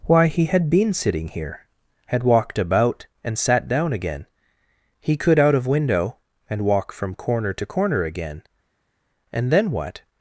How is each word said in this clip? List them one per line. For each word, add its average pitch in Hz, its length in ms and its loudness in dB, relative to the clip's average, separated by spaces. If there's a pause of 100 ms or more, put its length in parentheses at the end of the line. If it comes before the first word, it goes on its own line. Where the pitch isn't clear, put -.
Why, 165 220 4
he 165 180 2
had 175 220 0
been 196 280 2
sitting 82 320 -2
here, 76 400 -10 (400)
had 120 160 -2
walked 117 340 2
about 101 480 0 (180)
and 113 140 -6
sat - 300 0
down 147 260 -2
again; 85 320 -6 (760)
he 156 160 0
could 156 220 4
out 147 180 4
of 127 120 -2
window 123 500 0 (320)
and 104 160 -4
walk 101 260 0
from 95 240 -8
corner 113 380 -4
to 104 140 -6
corner 185 360 -2
again, 80 380 -8 (920)
and 123 180 -2
then 185 220 2
what? 80 300 -6 (180)